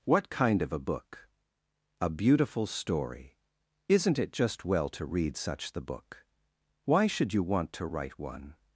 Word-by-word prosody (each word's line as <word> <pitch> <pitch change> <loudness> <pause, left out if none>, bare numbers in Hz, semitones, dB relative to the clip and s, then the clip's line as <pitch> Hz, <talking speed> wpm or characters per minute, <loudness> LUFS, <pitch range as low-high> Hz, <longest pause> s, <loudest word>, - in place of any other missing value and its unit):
"What 190 +3 +4
kind 110 -7 +3
of - - -3
a 80 - -2
book?" 65 - -7 0.7
"A 85 - 0
beautiful 120 - +3
story." 70 -8 -4 0.5
"Isn't 190 -5 +5
it 125 - -1
just 120 -10 -1
well 85 -6 +1
to - - -8
read 80 -5 -2
such - - -5
the - - -6
book? - - -12 0.6
Why 165 +9 +6
should 200 - 0
you 100 -3 +3
want 90 -3 -1
to 90 - -6
write 80 -5 -6
one?" 70 +1 -11
90 Hz, 165 wpm, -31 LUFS, -, 0.7 s, Why